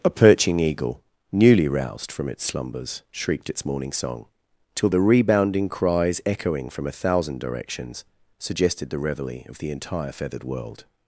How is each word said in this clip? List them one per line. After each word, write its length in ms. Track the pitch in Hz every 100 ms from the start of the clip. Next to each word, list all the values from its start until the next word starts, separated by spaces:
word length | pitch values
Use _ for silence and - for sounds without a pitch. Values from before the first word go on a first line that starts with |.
A 60 | 87
perching 500 | - 110 - - 85
eagle, 440 | 80 71 60 64 _ _ _
newly 360 | 95 117 107 76
roused 440 | 69 64 50 -
from 160 | - 69
its 160 | 52
slumbers, 600 | - 73 64 62 62 - _
shrieked 400 | - - 78 -
its 140 | -
morning 260 | 73 69 67
song 340 | - 65 60 55 _ _ _ _
till 160 | - 104
the 140 | 90
rebounding 640 | 101 123 107 104 101 98 98
cries, 540 | - 90 87 87 87
echoing 440 | 101 101 92 76 64
from 180 | - 71
a 40 |
thousand 480 | - 95 90 76 65
directions, 640 | 62 60 - - 62 60 - _ _ _
suggested 520 | - 85 90 - 71
the 60 | 76
reveille 440 | 73 71 65 62 -
of 80 | 64
the 140 | 76
entire 420 | 71 - 87 69
feathered 320 | - 69 67
world. 400 | 64 64 57 53 - _